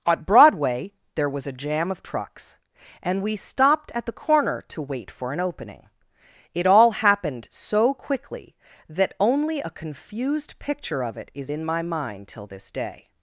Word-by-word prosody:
At 170 Hz, -2 st, +2 dB
Broadway 200 Hz, -, +6 dB, 0.2 s
there 145 Hz, -2 st, 0 dB
was 140 Hz, -1 st, -5 dB
a 140 Hz, -, -4 dB
jam 150 Hz, +7 st, -2 dB
of 190 Hz, -, -7 dB
trucks, -, -, -6 dB, 0.5 s
and 185 Hz, +1 st, -1 dB
we 215 Hz, +2 st, -2 dB
stopped 280 Hz, +8 st, +3 dB
at 235 Hz, 0 st, -5 dB
the -, -, -2 dB
corner 305 Hz, +4 st, +1 dB
to 160 Hz, -, -6 dB
wait 135 Hz, -8 st, -7 dB
for 125 Hz, 0 st, -7 dB
an 145 Hz, -, -4 dB
opening. 180 Hz, -1 st, -6 dB, 0.7 s
It 175 Hz, +1 st, -1 dB
all 215 Hz, +5 st, +9 dB
happened 200 Hz, -, +1 dB
so 225 Hz, +5 st, +2 dB
quickly 275 Hz, 0 st, -7 dB, 0.3 s
that 185 Hz, +5 st, 0 dB
only 290 Hz, +9 st, +2 dB
a 280 Hz, -, -5 dB
confused 220 Hz, -, -5 dB
picture 220 Hz, -, -4 dB
of 115 Hz, -2 st, -6 dB
it -, -, -10 dB
is 140 Hz, 0 st, -6 dB
in 150 Hz, +2 st, -4 dB
my 165 Hz, +1 st, -1 dB
mind 135 Hz, -, -6 dB
till 105 Hz, -2 st, -7 dB
this 95 Hz, -1 st, -6 dB
day. -, -, -7 dB
175 Hz, 170 wpm, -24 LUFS, 145-235 Hz, 0.7 s, all